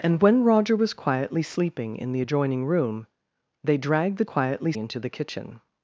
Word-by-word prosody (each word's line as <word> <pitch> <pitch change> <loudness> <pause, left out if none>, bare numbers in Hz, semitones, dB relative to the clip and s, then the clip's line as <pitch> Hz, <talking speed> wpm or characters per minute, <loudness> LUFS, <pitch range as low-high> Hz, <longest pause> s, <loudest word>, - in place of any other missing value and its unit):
And 170 0 +3
when 220 +5 +7
Roger 225 -1 +5
was 220 -1 0
quietly 140 +4 -1
sleeping 155 -9 -4
in 125 +2 -6
the 130 0 -2
adjoining 135 -1 -1
room, 125 -9 -1 0.6
they 150 -1 +3
dragged 155 +7 0
the 225 - +1
quietly 145 0 -1
into 110 +3 -7
the 125 - -5
kitchen. - - -9
150 Hz, 175 wpm, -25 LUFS, 130-180 Hz, 0.6 s, when